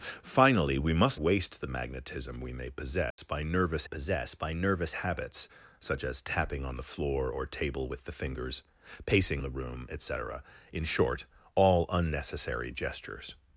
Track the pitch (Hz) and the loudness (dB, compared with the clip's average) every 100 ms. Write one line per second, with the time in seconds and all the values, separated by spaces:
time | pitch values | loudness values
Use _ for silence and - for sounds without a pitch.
0 | - - - - 135 117 71 67 78 80 | -10 -10 0 6 8 8 4 4 4 6
1 | 127 - 78 98 - - 69 64 62 64 | 6 4 4 4 0 -4 -6 -4 -6 -8
2 | 64 67 62 62 64 62 64 65 65 78 | -8 -6 -6 -8 -8 -8 -8 -8 -2 -2
3 | 65 - - 76 76 90 90 80 - 78 | -2 -4 -6 -4 0 2 2 2 -2 -4
4 | 73 85 60 - 78 82 95 92 82 - | -2 -2 -2 -6 -4 0 0 2 -2 -2
5 | 92 82 62 - - - - _ - 71 | -4 -4 -4 -4 -4 -8 -20 _ -6 -4
6 | 65 62 - - 78 69 67 64 64 - | -2 -4 -2 -2 -2 -2 -4 -6 -8 -4
7 | 71 69 64 64 67 - 76 67 64 71 | -2 0 -2 -4 -6 -4 -4 -2 -6 -6
8 | - - 71 62 64 - _ _ - - | -10 -8 -6 -6 -6 -6 _ _ -20 -12
9 | - 101 92 71 67 65 64 62 60 76 | 2 4 4 0 -2 -4 -6 -8 -8 -6
10 | - 65 58 60 - - - - 80 - | -4 -4 -6 -8 -14 -20 -10 -4 0 4
11 | 67 62 - - - - 95 87 82 90 | 2 2 -8 -20 -2 6 8 6 4 2
12 | 82 73 - - - 60 60 64 67 - | 2 0 -2 -2 -2 -2 -4 -4 -4 -4
13 | - 50 - - _ | -8 -10 -12 -14 _